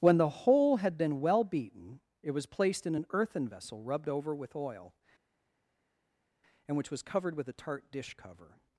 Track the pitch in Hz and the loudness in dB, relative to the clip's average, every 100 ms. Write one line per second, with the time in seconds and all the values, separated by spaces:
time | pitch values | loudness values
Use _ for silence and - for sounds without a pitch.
0 | 175 170 151 - - 277 285 254 190 160 | 8 8 4 4 4 6 6 4 0 0
1 | 160 143 156 214 208 160 107 98 87 131 | 0 2 2 2 2 -4 -6 -12 -18 -18
2 | _ _ 160 143 135 - 190 190 180 156 | _ _ -6 -6 -6 0 0 0 -2 -2
3 | 156 190 220 175 123 92 - 107 113 147 | -2 -2 -2 -2 -6 -6 -14 -12 -6 -4
4 | 151 143 151 147 131 156 139 104 90 _ | -2 -4 -4 -8 -8 -8 -8 -10 -16 _
5 | _ _ _ _ _ _ _ _ _ _ | _ _ _ _ _ _ _ _ _ _
6 | _ _ _ _ _ _ - 147 131 135 | _ _ _ _ _ _ -4 -4 -2 -8
7 | - 202 180 156 131 - - 143 _ 135 | -4 -2 -2 -6 -10 -10 -10 -10 _ -12
8 | 123 - 95 85 85 _ _ | -12 -16 -20 -20 -20 _ _